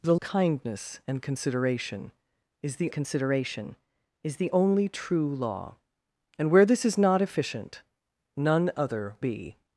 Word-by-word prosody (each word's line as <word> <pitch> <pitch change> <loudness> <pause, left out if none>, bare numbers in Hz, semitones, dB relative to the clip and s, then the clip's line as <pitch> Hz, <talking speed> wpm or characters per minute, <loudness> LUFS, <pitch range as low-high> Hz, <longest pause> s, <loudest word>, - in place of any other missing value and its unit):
The 170 +1 +5
kindness 150 - -2
and 130 0 -5
consideration 130 -6 -3 0.5
is 140 -3 -5
the 170 -3 -2
consideration 135 -3 -3 0.5
is 150 -3 -5
the 180 +1 -2
only 195 +2 +3
true 155 -6 -2
law, 115 -8 -6 0.6
and 155 +1 0
where 195 +3 +10
this 250 +2 +3
is 220 -4 +2
not 190 -1 +5
efficient, 160 - -4 0.5
none 155 +5 +2
other 110 -8 -4
be. 110 -8 -6
145 Hz, 130 wpm, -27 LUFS, 130-180 Hz, 0.6 s, where